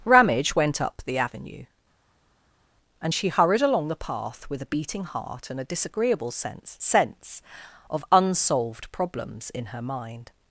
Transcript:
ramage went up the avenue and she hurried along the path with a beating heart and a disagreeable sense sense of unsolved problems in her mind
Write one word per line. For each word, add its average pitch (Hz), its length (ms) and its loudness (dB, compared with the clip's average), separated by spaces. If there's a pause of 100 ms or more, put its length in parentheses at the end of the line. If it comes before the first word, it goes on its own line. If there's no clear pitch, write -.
ramage 208 520 6
went 151 260 2
up - 240 -4
the 127 140 -4
avenue 127 460 -6 (1300)
and 165 140 -2
she - 160 -2
hurried 185 340 4
along 240 240 2
the 160 80 -4
path 113 540 -8
with 139 120 -6
a - 60 -10
beating 190 380 -4
heart - 440 -8
and 131 120 -8
a 131 40 -6
disagreeable 175 680 -2
sense - 460 -10
sense - 640 0 (460)
of 151 240 -4
unsolved 170 800 2
problems 117 560 -6
in 120 180 -6
her 117 140 -10
mind 117 500 -10 (200)